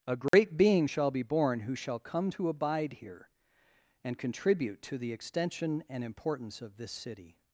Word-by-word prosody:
A 125 - 0
great 155 - +6
being 190 -5 +7
shall 145 -1 +1
be 130 -2 -2
born 135 -3 +1
who 130 +5 -5
shall 125 -2 -5
come 170 - -2
to 175 -2 -2
abide 150 -2 -1
here, 90 -6 -17 0.7
and 125 -1 -6
contribute 125 - 0
to 135 - -7
the 120 -1 -5
extension 165 +4 -3
and 130 -2 -6
importance 120 -1 -6
of 110 -2 -14
this 115 - -10
city. 95 -8 -11
135 Hz, 175 wpm, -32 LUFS, 120-160 Hz, 0.7 s, being